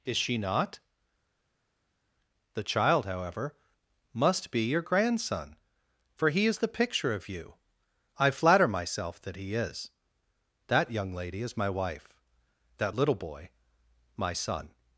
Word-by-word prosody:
"Is 125 -3 -2
she 120 0 +2
not? 95 -3 -1 1.7
The - - -5
child, - - +3
however, 95 +10 -6 0.6
must - - +2
be 115 -1 0
your 165 +6 +1
grandson, 195 - 0 0.6
for 155 - +3
he 195 +8 +3
is 225 -2 +2
the 225 -1 -2
picture 235 - +1
of 95 -5 -8
you." 90 -5 -10 0.6
"I 140 0 +6
flatter 165 +6 +7
myself 85 -3 -4
that 95 -2 -10
he 95 +2 -7
is. 115 -6 -4 0.7
That 120 - +3
young 100 -4 -4
lady 90 +2 -7
is 120 0 -6
my 100 -3 0
wife 95 -1 -6 0.6
that - - -2
little - - +3
boy - - -12 0.7
my - - -2
son. - - -4
110 Hz, 135 wpm, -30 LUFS, 95-155 Hz, 1.7 s, flatter